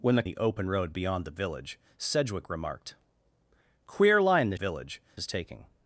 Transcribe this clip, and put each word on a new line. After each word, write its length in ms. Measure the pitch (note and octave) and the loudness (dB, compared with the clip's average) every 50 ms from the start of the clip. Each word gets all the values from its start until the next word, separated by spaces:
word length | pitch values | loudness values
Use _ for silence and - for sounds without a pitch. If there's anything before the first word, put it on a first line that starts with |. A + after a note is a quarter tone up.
When 140 | - B2 B2 | 4 4 4
the 80 | A#2+ A2 | 4 2
the 140 | F#2 E2 | 0 -4
open 320 | - A2 A2+ G#2+ - F#2+ F#2 | 0 0 0 0 0 -2 0
road 240 | F#2+ G2 F2+ E2 | 0 0 -2 -2
beyond 320 | D#2 F#2 F2+ F#2 F#2+ F#2 E2+ | -4 -4 -2 -2 -2 -2 -4
the 80 | D#2+ | -8
village 480 | D#2 E2+ G2 F2+ D2+ B1+ C2+ - - _ _ _ _ _ | -6 -4 -4 -4 -4 -8 -10 -14 -16 _ _ _ _ _
Sedgwick 500 | - - - D3+ C#3+ A#2 G2+ F2+ - - | -6 -2 0 0 0 0 -4 -8 -6 -6
remarked: 460 | F2 D#2+ D#2+ D2+ C#2+ - _ - - _ _ _ _ _ _ _ _ _ _ _ _ _ _ _ _ _ _ - | -6 -6 -4 -6 -8 -8 _ -20 -20 _ _ _ _ _ _ _ _ _ _ _ _ _ _ _ _ _ _ -18
"Queer 340 | - - G3+ G#3 G#3+ G#3 | 2 4 6 6 6 6
line 280 | F#3+ F#3+ F#3 E3+ B2+ G#2 | 6 6 4 4 4 2
the 60 | F#2+ | 0
village 480 | F#2 G2 F#2+ E2 C#2+ B1+ C2+ - - _ _ _ - | -2 -2 -4 -4 -6 -10 -12 -14 -18 _ _ _ -12
is 80 | F2+ | -10
taking." 400 | - - F#2+ D#2 - A#1+ G#1 - - _ _ _ | -6 -6 -6 -6 -8 -14 -18 -18 -20 _ _ _